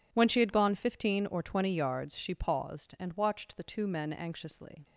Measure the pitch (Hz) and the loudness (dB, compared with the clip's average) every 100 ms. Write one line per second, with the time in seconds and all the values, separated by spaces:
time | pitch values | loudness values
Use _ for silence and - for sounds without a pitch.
0 | _ 226 233 247 220 214 202 202 247 - | _ 4 6 6 4 6 4 2 -2 0
1 | 214 196 202 180 - 190 190 175 139 127 | 0 2 0 -4 -2 0 2 2 0 0
2 | 139 - - 180 - 139 147 151 - - | -4 -8 -6 -4 0 0 -2 -10 -12 -8
3 | 180 170 214 202 - - - - 208 165 | -8 0 0 0 -10 -12 -8 -4 -2 0
4 | 151 165 165 165 156 - - - 143 | -2 -4 -6 -8 -10 -12 -16 -18 -20